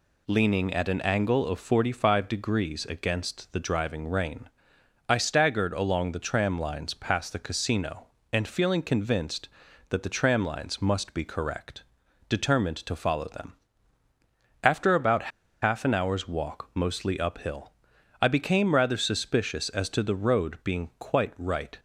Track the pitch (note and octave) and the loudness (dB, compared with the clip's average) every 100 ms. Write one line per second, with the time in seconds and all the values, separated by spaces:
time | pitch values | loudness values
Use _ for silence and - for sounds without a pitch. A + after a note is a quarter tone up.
0 | _ _ - G#2 G#2+ G2 F#2 F2 F2+ F#2 | _ _ 0 2 4 4 2 0 0 0
1 | G2 G2+ G#2 B2+ - F2+ - A#2 A#2+ A#2+ | 2 2 2 2 0 -4 2 2 2 2
2 | A2 G#2 G2 G#2 G#2 A2 F2 D2+ - E2 | 4 4 2 -4 0 0 0 -4 -8 -4
3 | F#2 F2 - - - F#2 D#2+ E2 D#2+ D#2 | -2 -2 -4 -10 -6 -6 -2 -2 -2 -6
4 | D#2 F#2+ E2 C#2+ - _ _ _ _ _ | -2 0 -2 -6 -16 _ _ _ _ _
5 | - A#2+ - D3+ D#3 A2 F#2 E2+ G2 F2+ | 0 0 2 4 4 2 -2 0 2 2
6 | F2+ F2 - A#2 G2+ F2 D#2 D2 D#2+ - | 2 -2 -2 0 2 0 -2 -4 -8 -10
7 | - F2+ - - - F#2 - A2 E2 - | -2 -2 0 -10 -6 -4 0 0 -2 -8
8 | - _ _ A2 G#2 - F3+ F3+ - A#2+ | -18 _ _ -2 -2 -2 0 0 0 -2
9 | G#2 G#2+ D#2 - - - - - _ F#2+ | 2 -2 -2 -8 -12 -20 -20 -20 _ -4
10 | F#2 - C3 A#2+ F2+ D2 - - G2 G2 | -2 0 2 2 0 -4 -8 -2 2 2
11 | - E2+ D#2 - D#2 - - - _ _ | 0 -6 -4 -4 -4 -4 -12 -20 _ _
12 | _ _ _ A2 - C3+ F2+ D#2 - E2+ | _ _ _ -2 2 2 2 -2 -6 -2
13 | E2+ D#2 D2 - - - _ _ _ _ | 0 0 -4 -10 -14 -18 _ _ _ _
14 | _ _ _ _ _ _ - D3+ F#3+ F3 | _ _ _ _ _ _ 2 4 2 4
15 | A#2 A2+ - - _ _ A2 A2+ C3+ G2 | 4 2 -2 -14 _ _ -2 0 2 2
16 | F#2 F#2+ F#2 E2 D2+ - - F#2 F2 - | 2 0 -2 -4 -4 -8 -8 -2 -2 0
17 | G2 F2+ E2+ - E2 C#2+ - _ _ _ | -4 0 -2 -4 -8 -8 -14 _ _ _
18 | _ _ B2+ C#3+ - F#3+ G3+ C#3+ B2+ B2 | _ _ 2 2 0 2 4 4 2 0
19 | - G#2+ - B2+ - E2+ - G2 F#2+ - | -2 -2 0 -2 0 -6 -4 -4 -2 -2
20 | G#2 G2 G#2+ A#2+ E2 D#2+ - F2+ E2+ _ | 0 0 2 2 0 -4 -2 -2 -4 _
21 | - C#3 G2+ - F2 E2+ D2+ - | 0 0 0 -4 -2 -2 -4 -14